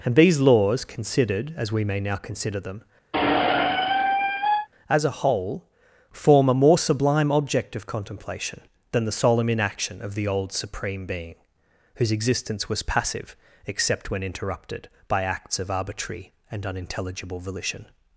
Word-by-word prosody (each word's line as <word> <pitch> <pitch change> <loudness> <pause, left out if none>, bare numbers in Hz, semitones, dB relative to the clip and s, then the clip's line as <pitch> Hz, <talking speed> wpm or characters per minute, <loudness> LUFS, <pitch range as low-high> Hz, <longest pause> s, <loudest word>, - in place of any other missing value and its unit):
And 125 -1 0
these 160 -1 +8
laws 125 -2 +5
considered, 115 +4 -2
as 115 -3 -4
we 110 -1 0
may 100 -1 -2
now 100 0 -2
consider 105 +1 -6
them, 95 +4 -11 2.1
as - - +3
a - - +3
whole, - - -1 0.4
form 140 -3 +6
a 125 - +5
more 150 +6 +7
sublime 145 -1 +2
object 145 -4 0
of 105 -3 -8
contemplation 105 -2 -7 0.3
than 120 -2 +1
the 110 - -3
solemn 115 0 +3
inaction 100 -4 -1
of 100 0 -9
the 105 -1 -2
old 95 -1 -2
Supreme 95 -2 -5
Being, 85 -4 -7 0.6
whose 120 -3 0
existence 110 -2 -1
was - - -2
passive - - -2 0.3
except - - -1
when 95 -1 -3
interrupted 95 -1 -8 0.2
by 95 - 0
acts 95 -1 -2
of - - -6
arbitrary - - -6 0.2
and 105 -1 -7
unintelligible 95 0 -7
volition. 95 0 -6
105 Hz, 140 wpm, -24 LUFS, 95-125 Hz, 2.1 s, these